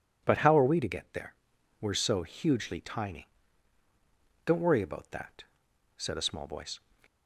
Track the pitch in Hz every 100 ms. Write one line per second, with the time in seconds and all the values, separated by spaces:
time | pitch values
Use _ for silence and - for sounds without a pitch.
0 | _ _ - 107 151 156 131 170 104 85
1 | - - - _ _ _ _ _ 107 92
2 | - 101 82 - 170 123 - 85 - -
3 | 104 80 - _ _ _ _ _ _ _
4 | _ _ _ _ - 170 170 131 87 73
5 | - - - - - _ _ _ _ _
6 | - 80 - 80 71 76 76 - _ _
7 | _ _